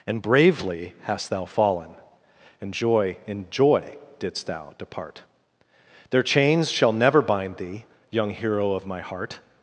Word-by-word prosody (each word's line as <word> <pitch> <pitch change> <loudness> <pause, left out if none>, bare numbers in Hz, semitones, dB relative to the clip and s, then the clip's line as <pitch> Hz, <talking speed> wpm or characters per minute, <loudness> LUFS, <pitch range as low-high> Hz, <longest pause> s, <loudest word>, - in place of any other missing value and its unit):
And 110 +1 -4
bravely 105 - +3
hast - - -5
thou 90 - -4
fallen; 90 -4 0 0.7
and 100 0 -10
joy 105 -3 +1
In 100 -3 -9
joy 135 +9 +2 0.2
didst - - -6
thou - - -9
depart; - - -13 0.9
Their 130 0 +4
chains 150 +3 +3
shall 115 - +3
never 135 +7 +5
bind 95 -6 -3
thee, 100 +5 -11 0.3
Young 110 -2 -1
hero 105 -2 -2
of 95 0 -6
my 90 -2 -8
heart - - -10
105 Hz, 145 wpm, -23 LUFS, 95-120 Hz, 0.9 s, never